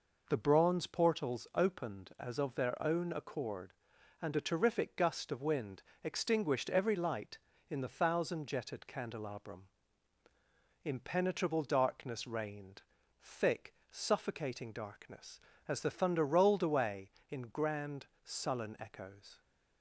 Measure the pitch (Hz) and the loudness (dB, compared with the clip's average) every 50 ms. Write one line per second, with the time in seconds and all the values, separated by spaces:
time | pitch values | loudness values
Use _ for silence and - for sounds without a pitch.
0 | _ _ _ _ _ - 151 113 104 143 147 156 165 175 180 175 - - - - | _ _ _ _ _ -2 -2 2 6 6 8 8 8 6 4 2 -2 -4 2 4
1 | 170 170 156 - 147 123 123 113 - - - 170 175 190 185 - 131 113 98 98 | 4 4 4 2 -2 -4 -4 -4 -6 -4 0 2 2 2 0 -4 -8 -8 -8 -10
2 | 92 - - - - 127 117 135 143 131 - - 131 123 123 - - 151 165 170 | -12 -16 -12 -8 -8 -4 -2 -2 -2 -2 0 0 0 0 0 0 0 0 0 0
3 | 175 170 170 170 - - - 160 131 110 101 92 95 95 - _ _ _ _ _ | 0 -2 -4 -6 -8 -6 -6 -4 -4 -4 -4 -6 -8 -12 -18 _ _ _ _ _
4 | - - _ _ - 160 143 151 - - 170 160 196 240 - - 165 - _ - | -20 -20 _ _ -6 -2 -2 0 0 0 0 4 4 2 4 2 -2 -2 _ 2
5 | 180 165 - - - - 135 120 135 156 156 135 110 101 95 - _ - - _ | 2 2 2 -4 -6 -6 -6 -2 0 0 0 0 0 -6 -10 -12 _ -20 -20 _
6 | - 160 - - - - 226 220 202 151 135 120 - - - 190 196 220 208 180 | -10 -6 -6 -4 0 2 2 2 4 2 2 0 0 0 0 2 2 2 0 2
7 | 170 165 135 107 104 _ - - _ _ _ _ _ _ 160 139 127 123 - - | 0 0 -2 -2 -6 _ -14 -20 _ _ _ _ _ _ -4 -4 -4 -6 0 2
8 | 180 165 170 175 165 - 170 160 147 - 143 127 113 - - 117 - - - 143 | 2 4 4 2 0 -2 -4 -6 -4 -4 -4 -4 -4 -6 -10 -12 -12 -10 -8 -6
9 | 123 113 127 113 107 104 104 104 _ - 98 92 98 _ _ _ _ _ _ _ | -6 -6 -6 -6 -6 -8 -8 -10 _ -12 -14 -14 -16 _ _ _ _ _ _ _
10 | _ _ _ _ _ - _ _ _ _ _ _ _ _ _ _ _ 160 131 127 | _ _ _ _ _ -20 _ _ _ _ _ _ _ _ _ _ _ -6 -6 -4
11 | - - - 180 185 185 180 - 190 160 160 160 147 - 151 135 131 127 - - | -6 -2 -2 0 0 0 0 0 -2 0 0 0 0 2 4 4 4 4 0 -4
12 | - 131 117 107 - 123 113 113 110 104 101 104 98 95 95 - - _ _ _ | -8 -8 -6 -6 -6 -4 -4 -4 -4 -4 -8 -12 -14 -14 -16 -20 -20 _ _ _
13 | _ _ _ _ - - - - - 170 120 - _ - _ _ _ _ - - | _ _ _ _ -20 -20 -4 2 2 2 2 2 _ -20 _ _ _ _ -14 -10
14 | - - 214 - - - - - 160 135 120 - 131 113 104 120 110 101 101 - | 0 0 0 2 0 -8 -6 -4 -4 -4 -4 -6 -10 -10 -8 -8 -8 -8 -10 -16
15 | - - 107 - - - - - - - - _ _ - 147 - - 151 - - | -18 -18 -18 -16 -16 -18 -20 -20 -20 -20 -20 _ _ -4 -4 0 0 -2 0 2
16 | 185 180 175 165 156 135 151 175 190 208 208 185 180 160 151 139 120 107 101 98 | 2 2 4 2 2 4 6 6 8 6 6 4 2 2 4 4 2 2 -2 -6
17 | 98 - _ - _ _ 151 131 120 110 - 147 151 151 156 147 147 147 143 135 | -10 -14 _ -20 _ _ -8 -8 -8 -6 -2 -2 0 0 0 -2 -4 -6 -8 -10
18 | - _ _ _ _ - - - - 156 131 120 113 107 110 - 110 107 - - | -12 _ _ _ _ -12 -10 -4 -2 -2 0 0 -2 -6 -8 -10 -12 -12 -10 -12
19 | 98 95 98 101 - - - _ _ _ _ _ _ _ _ _ | -12 -12 -12 -18 -20 -20 -20 _ _ _ _ _ _ _ _ _